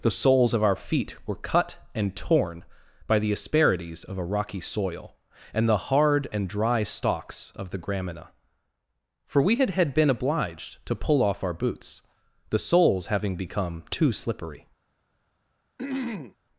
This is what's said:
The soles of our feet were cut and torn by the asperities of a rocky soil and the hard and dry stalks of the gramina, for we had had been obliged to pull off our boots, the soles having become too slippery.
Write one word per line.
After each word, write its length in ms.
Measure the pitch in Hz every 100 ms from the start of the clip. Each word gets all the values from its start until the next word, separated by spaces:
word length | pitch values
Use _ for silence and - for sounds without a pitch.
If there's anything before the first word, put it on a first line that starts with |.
The 100 | 117
soles 420 | - 135 131 120
of 100 | 113
our 120 | 104
feet 420 | 92 - 156 - - -
were 80 |
cut 420 | 101 - 170 - - -
and 220 | 110 101
torn 500 | - - 156 90 85 - - - _ -
by 120 | 110
the 120 | 104
asperities 720 | 101 - 156 147 87 85 85
of 140 | - 95
a 80 |
rocky 360 | 87 104 104 95
soil 560 | - - 95 82 76 _ _ _ -
and 140 | - 113
the 200 | 104 -
hard 400 | 135 151 147 135
and 160 | 104 95
dry 340 | 104 113 120
stalks 680 | 104 - 117 85 - - - -
of 140 | 95
the 80 | 92
gramina, 500 | 85 98 92 82 80 _ _ _ _ _ _ _ _ _ _
for 160 | 143
we 140 | 156 233
had 140 | 247
had 240 | 180 156
been 160 | 143 151
obliged 760 | 120 127 160 92 82 - - -
to 100 | 110
pull 260 | - 147
off 220 | 104 98
our 100 | 92
boots, 480 | 85 127 78 - - _ _ _ _ _
the 80 | 107
soles 500 | - 175 160 95 90
having 280 | 101 98 90
become 480 | 90 - 90 82 -
too 220 | - 156
slippery. 540 | - - - 82 73 _ _ _ _ _ _ _ _ _ _ _ _ 269 269 233 202 120 _ _